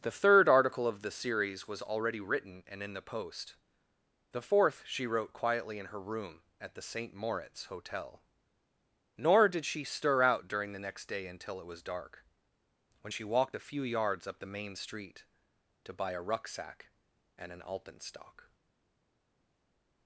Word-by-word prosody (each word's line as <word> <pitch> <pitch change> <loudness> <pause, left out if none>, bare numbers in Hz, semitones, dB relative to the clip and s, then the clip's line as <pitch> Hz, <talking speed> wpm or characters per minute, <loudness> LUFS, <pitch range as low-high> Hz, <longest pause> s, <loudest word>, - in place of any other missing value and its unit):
The - - -3
third 200 -1 +9
article 130 -2 +7
of 105 -4 -3
the 105 -1 -5
series 105 -6 -2
was 105 -2 -8
already 110 +1 -2
written 95 -2 -4
and 100 0 -12
in 100 0 -7
the 95 - -9
post. - - -8 0.8
The 120 - -5
fourth 200 +2 +4
she 130 - -3
wrote 115 -2 -2
quietly 120 -2 -1
in 95 - -9
her 105 - -9
room 100 -5 -8 0.2
at - - -12
the - - -13
Saint 115 -1 -7
Moritz 110 +3 -6
hotel, - - -9 1.0
nor 200 +6 +8
did 170 -5 -3
she 150 -2 -2
stir 135 -1 +2
out 125 -8 +5
during 105 +1 -3
the 95 - -10
next 100 0 -9
day 95 -2 -5
until 90 +1 -10
it - - -15
was 85 -1 -13
dark, 90 0 -9 0.8
when 105 - -11
she 110 +1 -6
walked 130 +5 +1
a - - -9
few 145 -1 -4
yards 110 -7 -1
up - - -9
the - - -10
main 100 0 -8
street 100 -1 -10 0.6
to - - -12
buy 95 -1 -4
a 90 -1 -5
rucksack 110 +5 -6 0.5
and 85 0 -11
an 85 - -15
alpenstock. 95 0 -12
105 Hz, 170 wpm, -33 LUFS, 95-120 Hz, 1.0 s, third